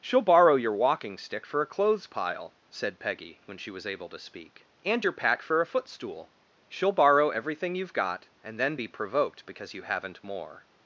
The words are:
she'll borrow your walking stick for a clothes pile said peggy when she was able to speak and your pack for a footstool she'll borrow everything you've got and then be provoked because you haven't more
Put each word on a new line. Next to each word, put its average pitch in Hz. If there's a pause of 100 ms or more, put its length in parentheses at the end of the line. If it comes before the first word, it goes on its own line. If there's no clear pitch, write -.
she'll 254
borrow 175
your 117
walking 113
stick -
for 147
a 147
clothes 208
pile 87 (140)
said 101
peggy 87
when 98
she -
was 92
able 90
to 82
speak - (160)
and 214
your 185
pack -
for 160
a 165
footstool 90 (380)
she'll 190
borrow 147
everything 156
you've 185
got 92 (140)
and 110
then 143
be 120
provoked 110
because 101
you 95
haven't 95
more 87 (180)